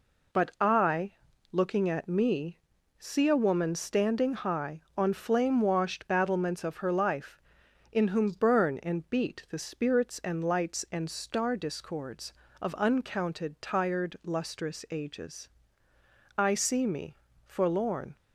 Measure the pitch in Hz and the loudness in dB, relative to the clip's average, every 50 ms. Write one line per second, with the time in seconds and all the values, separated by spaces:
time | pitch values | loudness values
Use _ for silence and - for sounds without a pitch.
0 | _ _ _ _ _ _ _ 190 175 - _ _ 202 208 226 226 196 165 156 165 | _ _ _ _ _ _ _ 0 0 0 _ _ 2 4 4 4 4 4 2 0
1 | 185 202 _ _ _ _ _ _ _ _ - 175 185 180 - 202 196 175 165 160 | -4 -6 _ _ _ _ _ _ _ _ 0 0 2 2 2 2 2 2 0 -2
2 | - - 175 190 226 254 180 143 147 165 175 _ _ _ _ _ _ _ _ _ | -2 0 0 2 2 2 2 0 -4 -8 -10 _ _ _ _ _ _ _ _ _
3 | - - - 285 285 302 302 277 226 196 180 175 170 165 170 - - - - 202 | -16 -2 0 2 4 4 4 4 4 4 4 4 2 0 -2 -4 -6 0 0 2
4 | 202 214 226 220 254 262 269 - - 196 170 156 143 147 156 160 _ _ _ - | 2 2 2 2 0 0 0 -4 -2 -2 -2 -2 -4 -6 -10 -14 _ _ _ 0
5 | 196 196 196 - - - 226 240 247 262 269 247 214 196 190 185 185 185 - - | 0 0 0 -2 0 0 2 2 4 2 2 4 4 4 4 2 2 0 -4 -10
6 | - - 185 185 185 185 190 180 180 175 175 - - 165 160 - - 180 180 185 | -4 0 2 2 4 2 2 0 0 0 -2 -2 -6 -6 -6 -4 -2 0 0 2
7 | 196 202 160 139 - - - _ _ _ _ _ _ _ _ _ _ _ - 220 | 2 0 0 -2 -6 -14 -20 _ _ _ _ _ _ _ _ _ _ _ 0 2
8 | 214 196 185 226 214 208 180 - 226 226 247 233 185 151 135 - - 170 170 170 | 2 2 2 2 2 0 2 2 4 4 6 6 4 2 0 -2 -4 -4 -4 -4
9 | - _ - 254 233 - - - - _ - 160 - - - _ 240 247 254 240 | -2 _ 0 0 0 -2 -4 -12 -12 _ -10 -8 -8 -10 -4 _ 0 2 4 2
10 | 247 - - - - 180 170 165 165 170 175 180 170 165 - - - _ - 170 | 2 0 -6 -8 -6 -4 -4 -2 0 0 2 0 0 -2 -4 -8 -8 _ -4 -4
11 | 165 165 - - - - - 226 226 240 247 196 165 151 - - - - 175 151 | -4 -4 -6 -10 -10 -4 -4 -2 0 0 -2 -2 -4 -6 -6 -8 -10 -8 -8 -8
12 | 135 131 110 - - - - _ - _ _ - - 220 - - 208 214 254 262 | -6 -8 -10 -12 -14 -16 -16 _ -20 _ _ -6 -6 -6 -2 0 2 2 2 0
13 | - - - 202 180 170 160 - 170 151 151 _ - - - 190 185 180 180 180 | -2 -4 -4 -2 -2 -2 -4 -6 -8 -8 -8 _ -8 -2 0 0 0 0 0 -2
14 | 180 170 - - - 170 165 165 165 - - - 165 156 160 - - _ 165 156 | -2 -4 -6 -10 -6 -4 -4 -4 -4 -6 -8 -6 -6 -6 -6 -10 -12 _ -6 -6
15 | 147 147 - - 82 82 - - - - _ _ _ _ _ _ _ _ _ _ | -6 -8 -10 -12 -12 -12 -14 -16 -18 -18 _ _ _ _ _ _ _ _ _ _
16 | _ _ _ _ _ _ _ - 202 196 202 202 - - 254 254 262 220 160 - | _ _ _ _ _ _ _ 0 2 2 2 2 0 0 0 0 2 0 0 -2
17 | - - - _ _ _ _ - _ _ - - 190 175 170 185 226 233 185 131 | -6 -10 -14 _ _ _ _ -20 _ _ 0 2 2 2 4 2 0 0 -2 -4
18 | - - 143 _ _ _ | -6 -10 -14 _ _ _